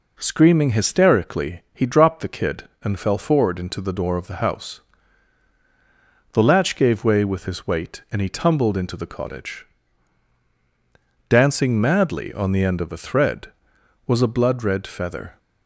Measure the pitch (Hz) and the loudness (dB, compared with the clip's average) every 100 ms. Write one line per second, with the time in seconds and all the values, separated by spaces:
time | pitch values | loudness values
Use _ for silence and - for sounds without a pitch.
0 | _ _ - - 165 165 143 110 - - | _ _ -8 4 6 6 2 0 0 4
1 | 185 113 82 - 73 87 _ - 123 151 | 4 4 0 -6 -6 -8 _ -4 0 4
2 | 160 160 - - 76 64 - _ 101 98 | 4 2 -10 -4 -4 -4 -14 _ -6 -4
3 | 107 98 - 147 107 90 90 - 95 92 | -2 -2 0 2 2 -2 -8 -6 -6 -4
4 | 90 87 87 90 107 - - - _ _ | -2 -2 -6 -4 -4 -4 -12 -18 _ _
5 | _ _ _ _ _ _ _ _ _ _ | _ _ _ _ _ _ _ _ _ _
6 | _ _ _ - 113 185 180 - 131 110 | _ _ _ 2 4 4 2 0 2 2
7 | 117 104 101 95 - 90 - 85 87 - | 2 2 0 -4 -6 -10 -4 -4 -6 -16
8 | _ 104 95 - 170 156 113 95 90 - | _ -4 -4 0 0 2 0 -2 -6 -8
9 | 87 - - 65 - - - _ _ _ | -12 -10 -10 -10 -14 -16 -20 _ _ _
10 | _ _ _ _ _ _ _ _ _ _ | _ _ _ _ _ _ _ _ _ _
11 | _ _ _ 120 139 - 135 110 120 190 | _ _ _ 4 4 2 0 2 2 2
12 | 180 78 50 - 95 95 95 87 80 82 | 0 -2 -8 -4 0 2 2 0 -4 -8
13 | - 131 131 58 - _ _ _ _ _ | -4 0 0 -2 -14 _ _ _ _ _
14 | - 120 120 123 123 127 110 98 - - | -4 0 0 2 0 0 -2 -2 -4 -8
15 | 90 73 - _ _ _ | -8 -8 -14 _ _ _